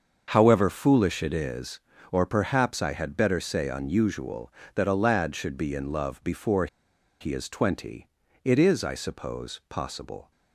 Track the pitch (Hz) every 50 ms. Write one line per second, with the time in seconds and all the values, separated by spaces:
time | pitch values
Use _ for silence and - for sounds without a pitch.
0 | _ _ _ _ _ - - 110 110 117 117 92 101 90 - - - 143 139 127
1 | 101 85 - - 82 76 78 80 73 65 60 62 64 - - - _ _ _ -
2 | - - - 92 90 - - 107 98 - 135 131 127 120 - - 98 73 71 -
3 | 80 71 73 - 110 98 92 85 - - - 87 73 67 64 69 69 69 85 107
4 | 113 101 - - 65 53 50 58 60 - _ - - - _ - 95 98 98 98
5 | 104 117 113 98 85 76 73 - - 87 69 67 80 73 69 69 69 69 76 76
6 | 71 69 64 - _ 90 82 - - 117 104 95 87 - _ _ _ _ _ _
7 | _ _ _ _ - 78 67 65 - - - - 120 98 78 - - 55 55 57
8 | - _ _ _ _ _ _ _ _ 131 127 131 165 196 175 110 - 73 65 -
9 | - - - - - 64 60 62 62 64 - - _ _ - - 67 65 - -
10 | 64 - 50 50 - _ _ _ _ _